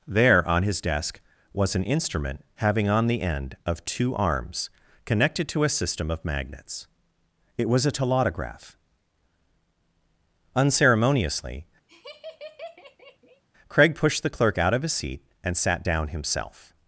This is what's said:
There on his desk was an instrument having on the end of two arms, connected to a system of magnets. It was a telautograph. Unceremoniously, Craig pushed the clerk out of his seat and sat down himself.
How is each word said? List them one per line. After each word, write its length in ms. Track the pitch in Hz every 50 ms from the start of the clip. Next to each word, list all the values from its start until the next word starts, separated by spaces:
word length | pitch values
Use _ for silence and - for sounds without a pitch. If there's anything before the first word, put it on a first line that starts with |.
| _
There 400 | - 98 107 123 127 104 90 82
on 160 | - 85 87 95
his 180 | 104 98 -
desk 400 | - 87 76 76 73 - - - _ _ _ _ _ _ -
was 220 | 95 98 95 -
an 80 | 95 92
instrument 600 | 98 135 160 156 - - 82 71 67 69 - - _ _
having 340 | - 113 107 101 113 101 101
on 180 | 104 113 117
the 140 | 117 120 101
end 340 | 78 87 76 69 67 65 - _ _
of 200 | - 85 - _
two 300 | - - - 123 123 -
arms, 540 | - 104 87 73 65 58 - - - - - _ _ _ _ _ _ _
connected 440 | - 110 104 127 156 - - 165 -
to 140 | - 156
a 60 | 151 143
system 420 | - - - 87 - - 82 78
of 140 | 82 - -
magnets. 640 | 85 73 69 67 67 - - - - - - - _ _ _ _ _ _ _ _ _ _ _ _ _ _
It 120 | - 120 110
was 160 | 120 131 123
a 60 | 147
telautograph. 880 | - - 139 123 127 127 127 101 80 - 67 57 53 - - - - _ _ _ _ _ _ _ _ _ _ _ _ _ _ _ _ _ _ _ _ _ _ _ _ _ _ _ _ _ _ _ _ _ _ _ _
Unceremoniously, 1080 | 127 135 143 139 - 151 131 120 107 113 131 143 131 90 73 - - - 62 64 69 78 _ _ _ _ _ - - _ 571 605 - - 640 - _ 587 622 622 - 622 659 679 - 539 554 _ _ - 554 _ _ _ _ - _ _ _ _ _ _ _
Craig 260 | - - 147 170 147
pushed 280 | - - 156 - - -
the 60 | 151
clerk 280 | - - 120 107 95
out 160 | 90 85 90 107
of 100 | 127 151
his 100 | 160 -
seat 300 | - - 67 65 67 _ _ _ _ -
and 120 | 92 87
sat 280 | - - 95 87 82
down 260 | 85 90 82 80 78 71
himself. 640 | 80 78 73 - - 65 52 - - - - - _ _ _